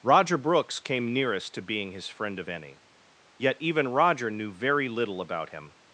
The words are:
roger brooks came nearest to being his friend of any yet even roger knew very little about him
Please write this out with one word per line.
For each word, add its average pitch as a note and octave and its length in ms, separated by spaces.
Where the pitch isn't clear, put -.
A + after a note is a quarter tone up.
roger F3 360
brooks D3+ 400
came B2 340
nearest B2 400
to A2 80
being G2+ 300
his F#2+ 160
friend G#2 320
of F2+ 100
any D#2 320
yet C3 200
even D#3 300
roger C3+ 400
knew G#2+ 240
very C3 360
little G#2+ 340
about E2 280
him D2 260